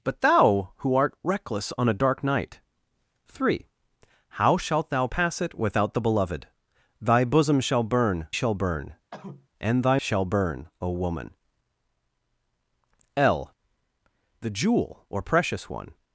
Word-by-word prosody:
But - - -5
thou 100 -1 +5
who 130 -1 -1
art 135 +2 +3
reckless 160 - -3
on 125 0 +1
a 115 - +4
dark 130 +6 0
night, 140 -1 -2 0.7
three - - -2 0.7
how - - +4
shalt 160 -3 -1
thou 130 -3 0
pass 170 +8 -1
it 170 - -4
without 105 -1 -1
the 120 - 0
Beloved? 105 -6 -1 0.5
Thy 120 +2 +4
bosom 150 +2 +4
shall 120 -1 +1
burn, 105 -8 0
shall 115 -4 0
burn, 85 -8 -4 0.7
and 120 +4 +1
thy 130 +1 +4
shall 100 -8 0
burn, 90 -7 -2
O 90 0 -3
woman. 90 -2 -5 1.8
L - - +2 0.9
The 115 - -5
jewel 205 - -1
or - - -5
precious - - 0
one. - - -11
115 Hz, 135 wpm, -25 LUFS, 100-135 Hz, 1.8 s, thou